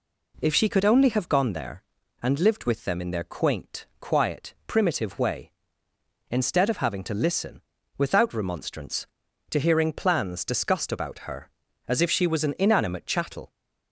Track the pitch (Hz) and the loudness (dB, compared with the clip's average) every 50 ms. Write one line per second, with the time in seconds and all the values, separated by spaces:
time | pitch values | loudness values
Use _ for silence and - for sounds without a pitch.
0 | _ _ _ _ _ _ _ - - 156 - - 220 208 - 196 180 208 233 262 | _ _ _ _ _ _ _ -2 -2 0 2 2 0 2 2 4 4 6 6 6
1 | 269 - - 214 175 _ - 139 135 117 90 78 67 60 69 92 _ _ _ _ | 6 4 4 0 0 _ 2 2 2 2 -2 -4 -6 -8 -10 -12 _ _ _ _
2 | _ _ _ _ - 127 139 139 175 214 208 - - 123 113 - - 98 87 87 | _ _ _ _ 0 0 0 4 4 2 2 2 -2 -2 -2 0 0 -2 -2 -2
3 | 90 90 87 85 82 _ - - - 151 123 95 - _ - - - _ _ _ | -2 -2 -2 -2 -4 _ -4 0 0 0 0 -2 -6 _ -14 -16 -16 _ _ _
4 | - - 160 147 127 98 82 - - - _ _ _ - - 220 208 180 - - | -4 0 0 2 2 0 -2 -8 -12 -18 _ _ _ -2 0 2 2 2 0 -2
5 | 117 98 - - 131 107 82 67 65 _ _ _ _ _ _ _ _ _ _ _ | -4 -4 -2 0 0 0 0 -4 -10 _ _ _ _ _ _ _ _ _ _ _
6 | _ _ _ _ _ _ 117 127 123 - - 175 190 220 208 - 147 117 101 95 | _ _ _ _ _ _ -2 -2 -2 0 2 2 2 2 0 0 -2 -2 -2 -4
7 | 92 - 107 101 127 175 - - - - - - _ _ _ _ _ _ _ - | -6 -4 -2 0 0 0 0 -2 -8 -8 -14 -16 _ _ _ _ _ _ _ -2
8 | 143 - - 196 233 220 - 113 98 92 87 80 - - - - 71 - - - | 0 2 4 2 2 2 0 -4 -2 -2 -4 -4 -8 -10 -10 -10 -10 -8 -8 -10
9 | - _ _ _ _ _ _ _ _ _ - 147 131 165 160 160 160 160 156 - | -10 _ _ _ _ _ _ _ _ _ -2 0 2 4 4 4 2 0 -2 0
10 | - 190 175 143 107 92 87 87 - - 127 - - - 190 175 - - 110 - | 0 2 2 2 0 -2 -4 -6 -4 -4 -4 -4 0 0 0 0 0 -6 -4 -4
11 | 80 71 71 - - - 69 67 - _ _ _ _ _ _ _ _ - 127 127 | -4 -6 -6 -10 -10 -8 -8 -8 -10 _ _ _ _ _ _ _ _ -4 0 0
12 | 170 165 - - 180 165 160 151 151 143 143 - 185 214 220 170 113 90 87 87 | 2 0 2 0 0 0 2 0 0 -2 0 2 2 4 4 4 2 0 -2 -4
13 | _ - - 175 170 - - - 65 _ _ _ _ _ _ _ _ _ | _ -4 -4 -4 -4 -6 -10 -14 -14 _ _ _ _ _ _ _ _ _